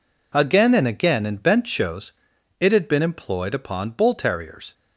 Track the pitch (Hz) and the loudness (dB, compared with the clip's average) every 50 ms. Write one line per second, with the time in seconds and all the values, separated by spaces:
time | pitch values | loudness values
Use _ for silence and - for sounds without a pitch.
0 | _ _ _ _ _ _ - 143 151 131 180 196 220 247 247 220 139 120 110 - | _ _ _ _ _ _ 0 0 2 4 4 4 4 6 4 4 2 0 0 0
1 | - 175 147 113 104 107 104 98 _ 165 202 240 233 - - - 104 85 82 95 | 0 0 2 0 0 -4 -4 0 _ 2 2 2 0 -2 -4 -4 -4 -4 -4 -10
2 | - - _ _ _ _ _ _ _ _ _ _ 175 190 220 214 160 - 147 143 | -14 -16 _ _ _ _ _ _ _ _ _ _ 0 2 2 2 2 2 0 0
3 | 160 170 165 - - - 98 90 90 98 139 127 - - 95 90 98 113 113 - | 0 -2 -4 -8 -6 -4 -4 -2 -2 -4 -6 -8 -8 -6 -6 -6 -6 -6 -2 0
4 | 214 247 240 - - 120 92 85 82 78 - - - - _ _ _ _ _ | 0 0 0 0 -2 -2 -2 -2 -8 -12 -16 -18 -20 -20 _ _ _ _ _